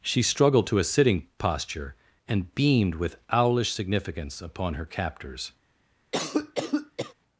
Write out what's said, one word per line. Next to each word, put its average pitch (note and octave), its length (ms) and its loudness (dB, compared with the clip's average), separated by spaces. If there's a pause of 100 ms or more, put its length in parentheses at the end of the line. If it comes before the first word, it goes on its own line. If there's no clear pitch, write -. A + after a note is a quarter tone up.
She - 200 2
struggled C3+ 420 4
to G#2 140 2
a F#2 40 2
sitting A2 440 2 (100)
posture D#2 560 -4 (340)
and F#2 280 -2
beamed B2 400 4
with E2 220 -4 (120)
owlish A#2+ 420 2
significance F#2+ 720 -4
upon F2+ 320 -6
her - 120 -6
captors. - 680 -8 (1900)